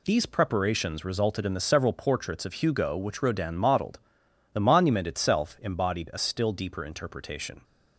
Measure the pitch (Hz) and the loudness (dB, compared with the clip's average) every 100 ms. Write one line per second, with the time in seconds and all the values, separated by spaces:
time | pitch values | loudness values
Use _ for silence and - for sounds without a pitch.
0 | - 226 202 - 160 107 98 110 87 78 | 2 0 2 0 2 2 2 0 -2 -4
1 | 92 92 104 107 101 92 - 147 127 - | -4 0 0 0 -2 -2 4 4 4 0
2 | - 127 - 82 98 - 160 123 76 80 | 0 0 -2 -6 -8 -2 0 2 -2 -2
3 | 101 - 131 98 82 85 117 131 73 - | -6 -2 -2 0 -4 0 2 2 0 -12
4 | _ _ _ _ _ 107 104 165 175 107 | _ _ _ _ _ 0 6 6 6 2
5 | 85 - - 87 76 - 104 90 90 87 | -2 -2 2 2 0 -8 -6 -2 -2 -2
6 | 82 - - - 113 92 90 87 76 - | -8 -6 -6 0 -2 -2 -6 -6 -10 -10
7 | 85 - - 73 - - _ _ _ | -10 -12 -10 -10 -10 -14 _ _ _